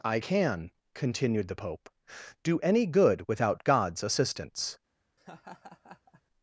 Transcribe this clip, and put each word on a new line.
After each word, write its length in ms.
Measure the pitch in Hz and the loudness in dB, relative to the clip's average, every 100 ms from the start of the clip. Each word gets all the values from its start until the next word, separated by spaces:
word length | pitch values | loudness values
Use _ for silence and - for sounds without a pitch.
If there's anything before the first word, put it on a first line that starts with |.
"I 160 | 110 113 | 0 -2
can," 540 | 110 196 165 87 85 _ _ | 0 0 2 -2 -8 _ _
continued 540 | - 135 117 123 110 92 | -4 -4 0 0 0 -2
the 60 | |
Pope, 340 | 92 92 80 - _ _ - - - | -6 -8 -10 -14 _ _ -20 -20 -6
"do 160 | 165 170 | -2 0
any 260 | 165 220 | 4 2
good 400 | 214 175 165 87 90 | 4 6 6 4 -2
without 360 | 110 113 - | 0 0 2
God's 400 | - 135 92 85 | 4 4 2 -4
assistance." 760 | 104 - 127 - 78 - - - _ _ _ _ - 165 - 180 - 185 - - _ 143 _ _ | -2 0 0 -2 -10 -8 -10 -10 _ _ _ _ -20 -20 -20 -20 -20 -20 -20 -20 _ _ _ _